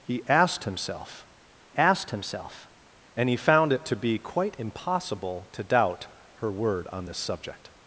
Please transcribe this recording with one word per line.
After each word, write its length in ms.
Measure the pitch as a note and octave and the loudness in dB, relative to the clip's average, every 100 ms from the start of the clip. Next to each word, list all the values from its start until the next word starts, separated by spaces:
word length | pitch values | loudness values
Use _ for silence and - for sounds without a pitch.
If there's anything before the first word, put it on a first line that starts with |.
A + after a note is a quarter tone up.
He 240 | - B2 - | -4 -6 4
asked 360 | D3+ F3 - | 6 6 2
himself 640 | G#2+ F#2 - F2 - - - - - _ - - | -6 -6 -8 -8 -12 -16 -20 -20 -20 _ -8 2
asked 340 | E3+ F#3+ - | 4 4 -2
himself, 600 | G#2 - G#2 C#2 - - - - _ - - | -8 -6 -8 -10 -16 -20 -20 -20 _ -10 0
and 140 | B2+ | 2
he 60 | A#2+ | 4
found 360 | - D#3 D#3+ | 6 6 6
it 140 | C3 - | 0 0
to 100 | A2 | -2
be 220 | A#2 G#2+ | 0 0
quite 420 | - E3+ G3 - | -2 -2 -2 -4
impossible 880 | A2 - - F3+ - G2 F#2 F2+ F#2 | -10 -6 -2 -2 -2 -6 -4 -8 -10
to 100 | - | -12
doubt 440 | G2 B2 G2+ F2 - - - - | 2 4 4 0 -12 -18 -20 -6
her 160 | A2 | -4
word 360 | G2 A2+ F#2+ E2 | 0 0 0 -4
on 140 | F2+ | -8
this 140 | F2+ E2+ | -8 -8
subject. 540 | - F2+ - - - - | -6 -6 -8 -14 -20 -20